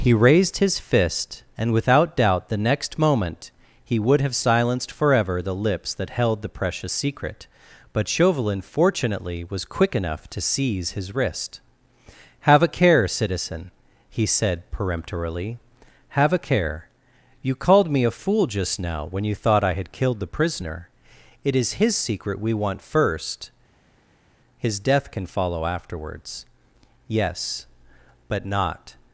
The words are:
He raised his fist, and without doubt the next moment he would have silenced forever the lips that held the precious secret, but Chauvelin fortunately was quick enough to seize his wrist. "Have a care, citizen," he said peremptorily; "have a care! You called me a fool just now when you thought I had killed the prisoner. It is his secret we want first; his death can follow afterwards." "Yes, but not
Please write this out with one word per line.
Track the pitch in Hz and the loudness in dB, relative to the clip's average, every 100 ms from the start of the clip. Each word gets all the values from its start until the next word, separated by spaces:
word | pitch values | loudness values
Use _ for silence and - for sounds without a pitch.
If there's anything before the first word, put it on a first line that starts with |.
He | 127 | 4
raised | 113 120 165 190 - | 6 6 6 2 0
his | 196 - | -2 -2
fist, | - 117 85 - - - _ | 0 2 2 -2 -10 -14 _
and | - 117 | -4 0
without | 113 123 131 165 - | 0 4 4 4 2
doubt | 107 92 - | 2 2 -2
the | 107 | -2
next | 110 147 - - | 0 -2 -4 0
moment | 156 131 87 85 - _ _ _ | 2 2 0 -6 -18 _ _ _
he | _ 113 | _ 0
would | 107 139 | 2 2
have | 139 | 2
silenced | 123 123 117 120 127 - | 0 2 2 2 -2 -6
forever | - 147 127 98 90 | 0 2 4 2 -2
the | 90 | -2
lips | 95 107 90 - | -2 0 -2 -6
that | - 92 | -8 -6
held | - 120 107 | 0 0 0
the | 107 | -6
precious | - 92 - 92 | -4 -4 -4 -8
secret, | - 143 139 - - - _ - - - | -4 -4 -4 -10 -10 -20 _ -20 -20 -6
but | 113 104 | -4 -2
Chauvelin | - 180 151 107 98 | 2 2 2 -2 -2
fortunately | - - 180 - 117 101 90 87 85 | -4 2 2 2 -4 -2 -4 -6 -6
was | 95 | -8
quick | - - - 113 | -8 0 0 2
enough | 87 80 - | -2 -4 -8
to | - | -8
seize | - - 135 98 85 | -4 -2 -2 -2 -4
his | 104 92 | -6 -6
wrist. | 117 107 - - - _ _ _ _ - - - _ | -2 -2 -4 -12 -16 _ _ _ _ -20 -20 -20 _
"Have | - 147 | 6 6
a | 160 | 6
care, | - 180 151 92 | 4 6 6 4
citizen," | - 104 90 - 82 90 _ _ _ _ | 0 -2 -2 -6 -10 -12 _ _ _ _
he | - | -2
said | 107 - 107 85 - | 0 0 0 -2 -6
peremptorily; | - 98 85 - 85 85 85 98 120 _ _ - _ _ | -4 -2 -4 -4 -6 -4 -4 -6 -10 _ _ -20 _ _
"have | - 147 | 0 2
a | 180 | 0
care! | - 117 80 76 - _ _ _ _ _ | 0 0 0 -6 -12 _ _ _ _ _
You | 127 131 | -6 -2
called | - 196 175 | 4 4 6
me | 139 | 2
a | 120 | 2
fool | - - 214 151 | 0 -2 0 0
just | 101 90 - | -2 -4 -4
now | 87 78 78 | -4 -4 -6
when | 95 | -4
you | 107 | -2
thought | 101 113 107 | 0 4 4
I | 98 | 4
had | 87 90 | 0 -6
killed | - 131 113 | -2 -2 -2
the | 92 | -6
prisoner. | - 165 - 85 80 87 _ _ - - _ | -2 -2 -2 -8 -10 -14 _ _ -20 -20 _
It | 143 131 | -2 0
is | 113 - | -2 0
his | 233 208 | 0 0
secret | - 101 104 98 | -4 -4 -4 -4
we | 110 | -2
want | 107 104 92 | 0 -2 -4
first; | - 156 123 78 - - - _ _ _ _ _ _ _ _ _ _ _ | 0 2 2 0 -8 -12 -16 _ _ _ _ _ _ _ _ _ _ _
his | 120 101 | -4 -4
death | 127 139 - | 0 0 0
can | - 90 | -8 -6
follow | - 90 85 82 | -2 -2 -2 -4
afterwards." | 87 - 85 78 78 - - - _ _ _ _ _ - | -6 -8 -10 -10 -12 -14 -16 -18 _ _ _ _ _ -4
"Yes, | 107 95 92 - - - _ - - _ _ _ | -2 -2 -4 -10 -10 -14 _ -20 -20 _ _ _
but | 104 | -6
not | 98 101 90 82 - - _ | -2 -2 -2 -4 -16 -20 _